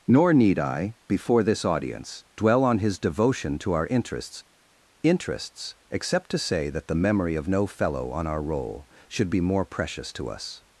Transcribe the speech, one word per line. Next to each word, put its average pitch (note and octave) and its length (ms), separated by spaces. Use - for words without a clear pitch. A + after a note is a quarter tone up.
Nor D#3+ 260
need A2 240
I, D2+ 380
before A2 360
this G2 200
audience, C2+ 600
dwell A2+ 280
on A#2+ 160
his G2+ 200
devotion F#2 600
to F#2+ 140
our D#2+ 140
interests - 560
interests, - 720
except - 400
to - 80
say D2+ 320
that D2+ 180
the E2 60
memory F2+ 400
of D#2 140
no F#2+ 180
Fellow C#2+ 460
on D#2+ 160
our D#2 140
roll C#2 460
should G2 240
be F2+ 100
more F#2 240
precious - 480
to B1+ 160
us. - 320